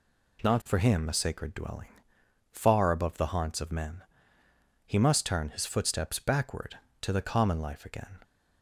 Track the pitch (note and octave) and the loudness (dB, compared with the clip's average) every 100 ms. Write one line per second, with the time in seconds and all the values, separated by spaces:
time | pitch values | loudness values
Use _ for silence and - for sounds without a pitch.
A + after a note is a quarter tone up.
0 | _ _ _ _ G#2 A#2 - F#2+ A#2+ F2+ | _ _ _ _ 0 0 2 2 4 4
1 | D#2+ - E2 D#2 D2 - D#2 - - - | 2 -2 -2 -4 -8 -8 -10 -10 -14 -20
2 | _ _ _ _ _ - A2+ G#2+ F#2 E2 | _ _ _ _ _ 2 4 6 4 4
3 | E2+ - D#2+ F2+ D#2+ - D#2 D#2+ D#2 F2 | 0 0 -2 0 -2 -4 -4 -4 -4 -10
4 | - _ _ _ _ _ _ _ _ G2+ | -20 _ _ _ _ _ _ _ _ 2
5 | C3 D3+ - F2 D2+ - - A2 - - | 4 2 0 -2 -4 -6 -4 -2 -2 -4
6 | D#2 - - C#3 - - - - _ _ | -6 -4 -2 -2 -4 -10 -12 -16 _ _
7 | - F#2+ - A#2 G#2+ E2 D2+ D2 - - | -2 -2 0 2 2 2 -4 -8 -12 -14
8 | - F#2+ - _ _ _ | -14 -20 -20 _ _ _